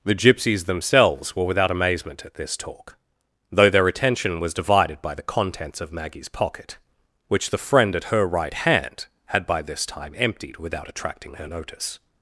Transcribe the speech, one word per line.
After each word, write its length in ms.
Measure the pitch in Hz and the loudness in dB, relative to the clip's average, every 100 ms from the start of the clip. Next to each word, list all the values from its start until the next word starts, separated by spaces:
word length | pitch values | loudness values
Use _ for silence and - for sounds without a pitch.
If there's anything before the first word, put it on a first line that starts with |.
The 120 | 98 | 0
gypsies 500 | 101 117 127 117 104 | 4 6 6 2 0
themselves 680 | 85 90 - 135 104 69 - | 0 -2 4 6 6 4 -6
were 100 | - | -4
without 240 | 90 92 95 | 0 2 2
amazement 560 | 90 90 85 80 71 | 2 0 0 -6 -14
at 100 | - | -16
this 220 | - 76 - | -12 -10 -8
talk, 400 | 82 78 - - _ _ _ _ _ | -10 -14 -20 -20 _ _ _ _ _
though 160 | 90 101 | 6 6
their 180 | 98 92 | 8 4
attention 540 | - 131 120 101 85 | 2 0 0 -2 -2
was 140 | 85 | -4
divided 480 | 85 87 98 85 76 | -4 4 4 4 -2
by 120 | 82 | -10
the 80 | 73 | -8
contents 580 | - - 95 - 78 - | -4 -2 -2 -4 -10 -8
of 120 | 78 | -10
Maggie's 380 | 82 78 - - | -8 -10 -12 -16
pocket, 480 | - 92 - - - _ _ _ _ _ | -4 -4 -4 -18 -20 _ _ _ _ _
which 220 | 101 - | -2 0
the 80 | 104 | -4
friend 360 | - 139 107 | 4 4 6
at 100 | 85 | 0
her 220 | - 110 95 | 0 0 2
right 280 | 85 78 | 0 -2
hand 520 | - 165 123 65 - - _ - | -2 2 2 0 -14 -20 _ -2
had 200 | 101 87 | -2 0
by 160 | 82 | -4
this 220 | 76 73 | -4 -8
time 300 | - - 73 78 | -8 -8 -12 -2
emptied 400 | 120 - 71 - | -2 -2 -12 -10
without 320 | 82 76 - | -8 -8 -10
attracting 460 | - 80 - - | -8 -8 -10 -16
her 120 | 71 | -14
notice. 540 | 78 85 - - - - _ _ | -10 -10 -10 -10 -10 -10 _ _